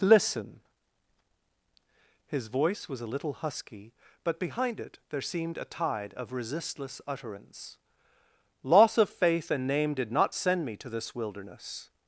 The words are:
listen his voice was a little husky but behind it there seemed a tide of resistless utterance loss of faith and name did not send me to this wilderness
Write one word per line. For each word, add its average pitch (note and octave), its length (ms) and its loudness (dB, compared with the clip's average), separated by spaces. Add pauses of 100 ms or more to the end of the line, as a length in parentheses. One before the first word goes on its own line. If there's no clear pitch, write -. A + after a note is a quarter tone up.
listen C3 600 6 (1600)
his B2 220 -4
voice C#3+ 420 0
was B2 120 -6
a A#2+ 60 -6
little C#3 260 -4
husky A#2 600 -8 (300)
but E3 160 0
behind F#3+ 400 -2
it - 180 -10 (140)
there C#3+ 100 -2
seemed E3 380 -4
a C3+ 60 -6
tide A2+ 500 -2
of A#2 160 -8
resistless B2+ 760 -6
utterance A#2+ 680 -10 (880)
loss F#3 340 8
of G#3+ 120 6
faith E3+ 420 0
and C3 160 0
name D3 260 0
did B2 180 -2
not D#3+ 240 2
send F3+ 320 0
me A2 120 -6
to - 120 -12
this A2+ 260 -6
wilderness G2+ 760 -8 (180)